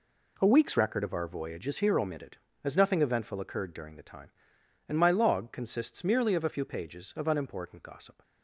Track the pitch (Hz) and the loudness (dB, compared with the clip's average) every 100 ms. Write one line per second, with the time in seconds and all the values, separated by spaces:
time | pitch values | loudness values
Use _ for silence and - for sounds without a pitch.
0 | _ _ _ _ 196 277 302 - 110 104 | _ _ _ _ 6 6 6 2 2 0
1 | 95 90 85 85 80 82 117 139 208 165 | -2 -2 -4 -4 -6 -6 -6 0 2 2
2 | 95 78 - - _ _ 143 143 196 180 | 0 -6 -14 -20 _ _ -2 2 4 4
3 | 139 123 104 98 95 110 95 82 78 76 | 2 2 -2 -6 -4 -4 -6 -8 -12 -14
4 | - 73 73 _ _ _ _ _ - 151 | -16 -16 -18 _ _ _ _ _ -4 2
5 | 175 185 220 95 117 - 120 - 113 - | 4 4 4 2 -2 -8 -4 -4 -4 -4
6 | 175 247 226 175 156 - 135 101 82 87 | 0 2 2 0 0 -2 -4 -4 -6 -10
7 | - - 151 151 135 98 87 85 - 76 | -10 -4 0 0 -2 -6 -8 -10 -16 -14
8 | - _ _ _ | -16 _ _ _